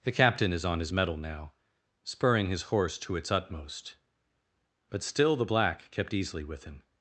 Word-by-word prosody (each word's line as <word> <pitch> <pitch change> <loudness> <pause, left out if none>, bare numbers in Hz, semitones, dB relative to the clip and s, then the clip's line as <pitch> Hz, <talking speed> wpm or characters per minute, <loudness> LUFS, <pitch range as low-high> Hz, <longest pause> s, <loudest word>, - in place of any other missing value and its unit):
The 125 - 0
Captain 120 -6 +5
is 85 +1 -3
on 85 -2 0
his 85 0 -4
mettle 90 -3 0
now, 75 -1 -10 0.5
spurring 115 -6 +2
his 90 -2 -3
horse - - 0
to - - -5
its - - -5
utmost, 75 -1 -4 0.9
but - - -6
still 155 +2 +3
the 120 - 0
black 110 0 +1
kept - - -4
easily 95 -5 -3
with 80 +1 -12
him. 70 -4 -17
90 Hz, 180 wpm, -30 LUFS, 80-115 Hz, 0.9 s, Captain